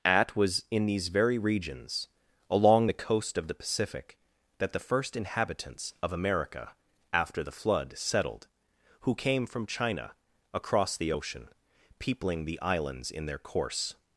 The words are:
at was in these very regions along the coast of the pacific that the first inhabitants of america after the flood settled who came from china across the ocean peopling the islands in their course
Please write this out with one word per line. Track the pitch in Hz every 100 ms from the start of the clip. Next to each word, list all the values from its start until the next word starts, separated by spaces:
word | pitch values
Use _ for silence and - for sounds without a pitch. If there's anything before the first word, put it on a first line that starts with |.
at | 92 92 113
was | 107 101 92 -
in | 110 107
these | 101 87
very | 98 117 123
regions | 107 107 80 64 57 - - _ _ _ _
along | 101 107 110 113
the |
coast | - - 110 - -
of | 82
the |
pacific | 85 - - 104 - - - _ _ _ _
that | 143
the | -
first | - 135 139 -
inhabitants | 104 - 110 80 - - - _
of | 87
america | 87 98 90 69 65 58 - _ _ _
after | 87 82 -
the | 71
flood | - 110 92 67 -
settled | - 107 69 53 - _ _ _ _ _
who | -
came | 113 135 135 120
from | 123 107
china | - 117 87 55 - _ _ _
across | 95 - 107 95 -
the | 80
ocean | 76 - - 57 _ _ _ _ _
peopling | - 123 95 82 78
the | 82
islands | 87 90 73 64 -
in | - 76
their | 71
course | - 92 65 - - - _